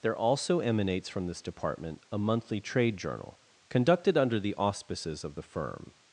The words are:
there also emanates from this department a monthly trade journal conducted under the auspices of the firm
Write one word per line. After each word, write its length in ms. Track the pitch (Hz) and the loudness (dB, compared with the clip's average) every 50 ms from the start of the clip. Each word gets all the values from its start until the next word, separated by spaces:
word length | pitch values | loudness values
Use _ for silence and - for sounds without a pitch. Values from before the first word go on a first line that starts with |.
there 140 | - 110 110 | 2 0 0
also 440 | - 110 117 135 139 - - 175 170 | 2 2 2 2 2 2 2 2 2
emanates 500 | - 117 113 107 98 95 92 92 - - | 4 2 2 2 2 2 0 -2 -4 -6
from 180 | - 101 90 | -6 -4 -4
this 140 | 87 82 - | -4 -6 -6
department 600 | - 87 - - - 80 - - 82 80 76 - _ _ | -10 -10 -8 -4 -4 -4 -4 -4 -8 -10 -10 -12 _ _
a 60 | 117 | -4
monthly 420 | 104 104 110 113 117 - - 113 101 | -2 0 2 0 0 0 -4 -8 -6
trade 380 | - - - 131 120 117 107 | -6 -2 0 2 2 2 0
journal 420 | 87 - 78 60 53 - - - _ _ _ _ _ _ _ | -2 -6 -6 -6 -8 -10 -14 -18 _ _ _ _ _ _ _
conducted 480 | - 127 123 160 175 175 - 208 165 | 0 2 6 6 4 4 4 2 4
under 220 | 156 135 123 117 107 | 4 2 4 2 0
the 160 | 95 104 90 | 0 -2 -2
auspices 680 | - 98 101 98 - - - 87 - - 82 76 71 - | 0 0 0 0 -2 -8 -8 -10 -6 -6 -6 -6 -6 -8
of 140 | 76 71 | -10 -10
the 80 | - | -10
firm 500 | - - - 87 76 58 50 50 - - _ _ _ _ | -14 -8 -6 -6 -6 -6 -8 -10 -16 -18 _ _ _ _